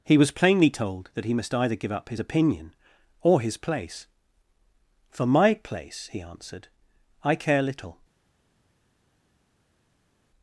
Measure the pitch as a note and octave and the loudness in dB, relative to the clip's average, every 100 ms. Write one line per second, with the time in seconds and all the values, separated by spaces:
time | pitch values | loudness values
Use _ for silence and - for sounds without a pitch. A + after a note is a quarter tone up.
0 | - D3+ C#3+ - F3+ G3 D#3 - G#2 F#2 | 6 6 6 4 2 6 4 2 -6 -6
1 | F#2 - G#2+ A#2 G#2 B2 B2 A2 G#2 G#2 | -10 -10 -4 -4 -2 -2 -2 -2 -6 -8
2 | - A2 A2 D#3+ D#3+ E2+ E2 _ _ _ | -8 -10 -4 0 2 0 -8 _ _ _
3 | _ _ E3+ F3 A2+ - - D3 F2 - | _ _ 2 2 0 -6 -6 -6 -8 -16
4 | - _ _ _ _ _ _ _ _ _ | -20 _ _ _ _ _ _ _ _ _
5 | _ - B2 C#3 G#3 G#3+ - F#2 D2 - | _ -4 2 4 4 2 -6 -12 -12 -16
6 | - G2+ E2+ E2+ - F#2 - _ _ _ | -12 -12 -12 -16 -16 -16 -16 _ _ _
7 | _ _ C#3+ D#3 - C#3+ C3+ C3 F2+ - | _ _ -4 -2 2 0 0 -6 -14 -18
8 | _ _ _ _ _ _ _ _ _ _ | _ _ _ _ _ _ _ _ _ _
9 | _ _ _ _ _ _ _ _ _ _ | _ _ _ _ _ _ _ _ _ _
10 | _ _ _ _ | _ _ _ _